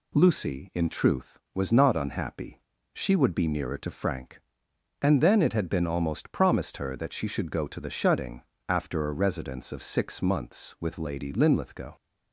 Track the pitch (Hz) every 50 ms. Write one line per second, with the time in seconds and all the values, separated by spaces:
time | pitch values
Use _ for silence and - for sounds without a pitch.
0 | _ _ - 143 170 185 - - - 73 67 67 90 95 _ 87 85 82 - -
1 | - 113 73 64 - - _ _ _ _ _ 95 98 - 113 127 143 135 104 82
2 | 71 69 - 92 76 58 _ - - - - _ _ _ _ _ _ _ _ -
3 | - - 196 180 143 104 82 - 85 80 76 73 69 64 69 71 - 87 - -
4 | - 92 69 60 64 _ - - _ _ _ _ _ _ _ _ _ _ _ _
5 | - 147 151 127 139 180 220 214 170 120 - 110 95 82 - 90 87 85 82 87
6 | 85 80 76 - - - - - 190 190 135 95 78 - - - 73 67 65 64
7 | 82 78 - - - 107 - - 92 76 - 82 76 71 - - 73 71 - -
8 | - 185 160 92 69 60 58 62 _ _ _ _ _ - 92 87 - - - 80
9 | 76 73 73 76 98 98 82 82 71 73 65 64 - - 73 69 - - - 127
10 | 107 - - - 95 92 98 76 64 60 - - - - - _ 82 82 - -
11 | 80 73 71 69 69 69 76 101 143 160 135 82 65 - - - 65 69 - _
12 | _ _ _ _ _ _